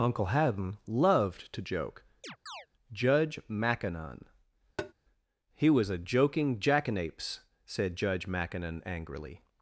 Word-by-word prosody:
Uncle 120 -3 +1
Haddon 100 -6 +1
loved 115 - +3
to - - -7
joke, - - -6 0.9
Judge 145 +7 +3
Mackinnon." 100 - -3 1.2
"He 150 - +4
was 115 -10 +5
a 90 - -3
joking 130 - +2
jackanapes!" 120 - 0 0.2
said 95 -3 -3
Judge 90 -1 -1
Mackinnon 85 -3 -5
angrily. 85 -3 -9
105 Hz, 100 wpm, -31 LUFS, 90-135 Hz, 1.2 s, was